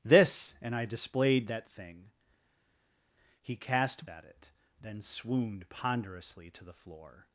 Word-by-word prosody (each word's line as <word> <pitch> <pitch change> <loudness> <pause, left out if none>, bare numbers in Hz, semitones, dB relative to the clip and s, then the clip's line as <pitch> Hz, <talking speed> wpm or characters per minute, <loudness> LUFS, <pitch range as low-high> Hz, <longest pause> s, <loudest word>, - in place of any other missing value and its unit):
"This!" - - +7
and 120 0 -5
I 120 0 -2
displayed 130 +2 +2
that 110 0 -7
thing. 90 +1 -18 1.3
He 125 - -8
cast 130 +3 -1
at 80 -1 -15
it, - - -25 0.3
then 105 -1 -12
swooned 110 -4 -3
ponderously 95 -8 -6
to 90 - -18
the 90 -1 -19
floor. 80 -2 -20
110 Hz, 130 wpm, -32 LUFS, 90-125 Hz, 1.3 s, This